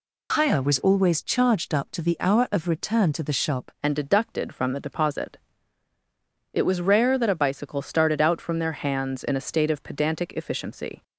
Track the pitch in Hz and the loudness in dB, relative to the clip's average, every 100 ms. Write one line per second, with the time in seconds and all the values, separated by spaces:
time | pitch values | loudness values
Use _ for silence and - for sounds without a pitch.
0 | _ _ _ - 302 151 131 143 190 196 | _ _ _ 0 2 2 2 2 2 4
1 | 185 165 - - 247 208 - 151 - - | 2 0 -2 0 2 2 0 -2 -2 -4
2 | 160 170 175 220 247 185 175 160 - 226 | -2 0 2 2 2 0 0 -4 0 2
3 | 180 147 147 143 - 131 - _ 147 147 | 2 0 -4 -2 -2 -4 -6 _ -2 -2
4 | 139 202 233 - 82 - 127 139 147 - | 2 2 2 -6 -6 -2 -2 -2 -6 0
5 | 156 - - - _ _ _ _ _ _ | 0 0 -8 -10 _ _ _ _ _ _
6 | _ _ _ _ _ - 165 180 175 208 | _ _ _ _ _ 0 0 0 2 4
7 | 247 262 226 175 143 135 147 143 - 160 | 4 2 0 2 0 -2 -6 -6 -2 0
8 | 160 151 156 170 - 165 165 156 147 135 | 2 4 2 2 -2 -2 -2 -2 -4 -2
9 | 135 131 - 135 - 160 151 151 - 147 | -4 -4 -2 -2 -2 0 0 -2 -6 -2
10 | 151 160 175 - - 135 101 - - 50 | -2 -2 -4 -6 -6 -8 -8 -8 -10 -10
11 | _ | _